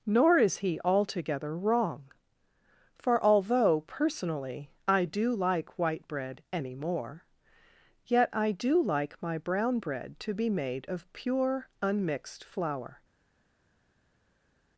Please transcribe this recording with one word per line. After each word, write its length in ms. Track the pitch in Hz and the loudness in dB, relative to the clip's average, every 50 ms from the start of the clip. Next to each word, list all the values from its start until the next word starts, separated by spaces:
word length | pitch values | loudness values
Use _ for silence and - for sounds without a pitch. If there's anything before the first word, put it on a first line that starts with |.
| _ | _
Nor 320 | 214 208 226 277 320 349 | 2 2 4 6 6 6
is 200 | 320 233 190 - | 6 4 4 2
he 220 | - 202 185 160 - - | -2 -2 -2 -2 0 0
altogether 720 | 180 185 202 208 - - 190 156 - 147 135 147 147 156 | 2 2 2 2 0 -4 -6 -4 -4 -4 -4 -4 -6 -6
wrong. 560 | 170 190 214 233 240 220 170 131 127 135 135 - _ _ _ _ _ _ _ _ _ _ _ _ _ _ _ _ | -2 0 0 2 2 0 0 -4 -8 -14 -20 -20 _ _ _ _ _ _ _ _ _ _ _ _ _ _ _ _
For 280 | - - 254 240 233 - | -6 0 0 0 4 4
although, 580 | 214 214 208 185 202 240 254 240 185 160 156 156 | 4 4 4 4 2 0 4 4 4 4 2 0
personally, 840 | - - - 294 320 - - - 170 160 147 135 131 123 135 143 - _ _ _ | -8 -4 -2 -2 -2 -2 -2 -4 -4 -4 -4 -4 -6 -8 -8 -10 -14 _ _ _
I 180 | - 196 196 180 | 2 2 2 2
do 280 | 156 - 202 220 247 247 | 0 -2 -2 -2 0 0
like 460 | 202 185 180 185 170 156 - - - | 0 0 0 0 0 -2 -6 -4 -2
white 280 | 170 160 160 - - | -2 -2 -2 -4 -8
bread 360 | - 151 139 131 131 131 - _ _ | -8 -6 -6 -6 -6 -10 -12 _ _
any 240 | - 170 135 127 127 | -6 -4 -4 -6 -8
more, 500 | 135 147 170 180 147 117 113 143 175 _ _ _ _ _ _ _ _ _ _ _ _ _ _ _ _ _ | -6 -4 -4 -4 -4 -4 -6 -12 -14 _ _ _ _ _ _ _ _ _ _ _ _ _ _ _ _ _
yet 240 | - 240 240 247 - - | 2 4 4 4 2 2
I 180 | 220 214 214 | 0 0 0
do 300 | 202 180 - 247 302 359 | -2 0 0 2 2 4
like 400 | 302 208 151 143 147 - - _ | 4 2 2 0 0 -2 -6 _
my 160 | - 170 165 | -6 -4 -4
brown 420 | 156 - - 180 196 220 247 254 233 | -4 -2 0 0 2 2 0 0 -2
bread 400 | - 156 135 123 - - 147 - | -2 -4 -4 -4 -6 -10 -12 -10
to 140 | - 214 202 | -8 -6 -4
be 160 | 196 226 233 | -2 0 0
made 380 | 208 180 139 131 123 135 - - | 0 0 -2 -2 -4 -6 -6 -6
of 220 | 185 175 - _ - | -8 -8 -8 _ -20
pure, 560 | - - 247 254 262 262 262 262 262 254 _ _ _ | -8 -4 -2 0 0 0 0 -2 -4 -6 _ _ _
unmixed 600 | - 196 202 208 190 165 147 131 - - - - - | 0 0 2 2 0 0 -2 -4 -6 -12 -18 -18 -20
flour. 560 | - - 196 175 156 143 135 120 - 131 - _ _ _ _ _ _ _ _ _ _ _ _ _ _ _ _ _ _ _ _ _ _ _ _ _ _ _ _ _ _ _ _ _ _ _ | -10 -6 -4 -2 -2 -2 -4 -8 -10 -16 -20 _ _ _ _ _ _ _ _ _ _ _ _ _ _ _ _ _ _ _ _ _ _ _ _ _ _ _ _ _ _ _ _ _ _ _